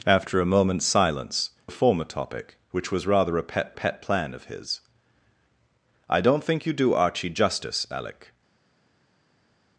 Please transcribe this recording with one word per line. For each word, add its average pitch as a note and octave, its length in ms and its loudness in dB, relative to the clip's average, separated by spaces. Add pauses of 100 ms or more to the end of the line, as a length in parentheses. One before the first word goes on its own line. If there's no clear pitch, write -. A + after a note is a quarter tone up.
After F#2+ 340 4
a F2 80 2
moment's F#2 380 2
silence D#2 640 0 (140)
a - 60 -16
former G2+ 320 2
topic, - 540 -8 (140)
which F#2 200 -4
was F2+ 160 -4
rather F#2+ 300 2
a E2 60 -2
pet - 320 -4
pet - 320 -4
plan D#2+ 340 -4
of - 100 -18
his. - 360 -10 (1300)
"I F2 140 2
don't C3 220 4
think D#3+ 200 -2
you D#3 100 -2
do C3+ 200 2
Archie F2 360 0
justice, E2 600 -2
Alec. B1 460 -12 (1400)